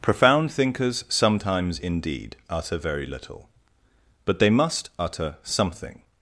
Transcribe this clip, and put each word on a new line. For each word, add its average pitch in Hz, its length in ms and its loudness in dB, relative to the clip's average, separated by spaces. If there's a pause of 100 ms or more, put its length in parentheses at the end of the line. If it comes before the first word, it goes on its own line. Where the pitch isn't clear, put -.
Profound 139 500 4
thinkers 127 580 -2
sometimes, 95 680 2
indeed, 80 600 -6 (120)
utter 82 280 -4
very 73 280 -4
little. - 440 -14 (760)
But 95 120 2
they 107 140 6
must 151 480 0
utter 80 420 -4
something. - 640 -4 (180)